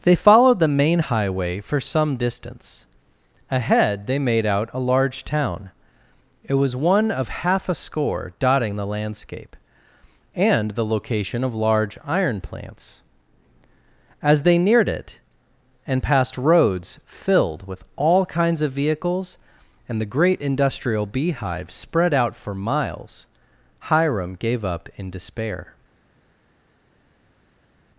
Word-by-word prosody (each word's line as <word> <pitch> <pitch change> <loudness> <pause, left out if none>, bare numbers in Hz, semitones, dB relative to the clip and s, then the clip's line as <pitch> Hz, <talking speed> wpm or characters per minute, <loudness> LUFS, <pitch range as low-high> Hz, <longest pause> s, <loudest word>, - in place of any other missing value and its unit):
They 180 0 +7
followed 225 +5 +7
the 160 - +4
main 150 +4 +3
highway 100 - -1
for 140 +7 -2
some 155 -2 0
distance. 120 0 -7 0.6
Ahead 105 -5 +1
they 135 +2 0
made 115 -5 +1
out 105 +2 0
a 130 - -6
large 130 +1 0
town. 135 -10 -3 0.7
It 135 - -2
was 135 -2 +1
one 195 +10 +3
of 130 - -3
half 185 - -1
a 180 - +1
score 145 - -3
dotting 130 -6 +1
the 100 -1 -4
landscape, 105 0 -8 0.8
and 105 0 +2
the 115 +2 -2
location 110 +2 -3
of 130 -3 -2
large 110 -1 0
iron 160 - 0
plants. - - -13 1.2
As 150 -1 +4
they 175 0 +5
neared 215 +5 +4
it, - - -7 0.7
and 130 -1 -1
passed 135 -3 +2
roads 125 - +2
filled 95 - 0
with 95 -1 -11
all 175 +6 +4
kinds 170 -2 0
of 150 - 0
vehicles, 155 +7 -2 0.5
and 110 -2 -3
the - - -1
great 170 - +1
industrial 135 -6 -1
beehive 110 - -4
spread 170 -2 0
out 120 -3 +1
for 100 - -9
miles, 95 +1 -4 0.6
Hiram 120 - +1
gave 115 +3 -3
up 85 -3 -5
in 95 -2 -9
despair. 110 +4 -7
130 Hz, 125 wpm, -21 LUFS, 105-155 Hz, 1.2 s, They